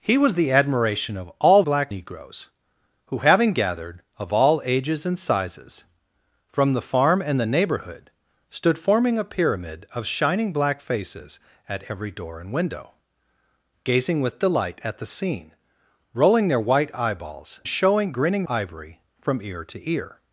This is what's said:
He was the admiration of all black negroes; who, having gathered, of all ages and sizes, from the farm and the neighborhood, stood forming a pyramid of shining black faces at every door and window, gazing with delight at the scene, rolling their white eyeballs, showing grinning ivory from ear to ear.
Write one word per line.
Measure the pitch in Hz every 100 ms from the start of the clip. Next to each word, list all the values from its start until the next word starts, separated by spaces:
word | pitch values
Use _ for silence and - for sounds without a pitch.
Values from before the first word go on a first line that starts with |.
He | - 262
was | 277
the | 170 147
admiration | 131 143 127 113 104 -
of | 101 87 -
all | 156 196
black | 165 143 139
negroes; | 98 - 85 67 - - _ _ _ _ _ _
who, | 120
having | 139 190 233
gathered, | 143 95 85 85 87 _ -
of | 95
all | 104 135 156
ages | 127 127 135 156 180
and | 180
sizes, | - 104 92 - 62 - - _ _ _ _ _ _
from | - 139
the | 127
farm | - 127 139 190
and | 151 135
the | 113
neighborhood, | 139 190 117 95 - _ _ _ _ _
stood | - 170 165
forming | - 220 247 226
a |
pyramid | 214 - 160 95 85 82 -
of | 120
shining | 110 - 147 190 220
black | 147 143 143
faces | - 117 95 87 71 - _ _ -
at | 98 -
every | 98 104
door | 92 85 82
and | 90
window, | 131 175 78 - _ _ _ _ _ _ _ _ _
gazing | - 127 127 160
with | 127 -
delight | 190 151 92 -
at | 113 -
the |
scene, | 110 - 190 107 78 _ _ _ _ _ _
rolling | 113 160 226 196
their | 127
white | 107 135 147
eyeballs, | - 117 95 82 73 76 -
showing | - - 185 208 202
grinning | 123 156 196 175
ivory | 117 95 82 78 80 _ _
from | - 131
ear | 101 90
to | 85 - 151
ear. | 160 85 - _